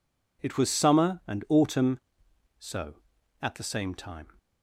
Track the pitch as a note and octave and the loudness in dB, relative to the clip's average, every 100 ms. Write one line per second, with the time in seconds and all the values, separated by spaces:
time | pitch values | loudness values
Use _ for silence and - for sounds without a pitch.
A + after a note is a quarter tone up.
0 | _ _ _ _ C3+ - B2+ - D3+ D3+ | _ _ _ _ -6 0 0 4 4 6
1 | E3+ F3+ - G2+ - D3+ D3 C#3 C3 C3 | 4 -2 -8 -8 2 4 4 2 0 0
2 | _ _ _ _ _ _ - G2+ D2+ D2 | _ _ _ _ _ _ -10 -8 -8 -12
3 | _ _ _ _ B2+ - - A2+ F#2+ F2+ | _ _ _ _ -10 -8 -8 -6 -6 -8
4 | - E2 D2 _ _ _ | -14 -16 -18 _ _ _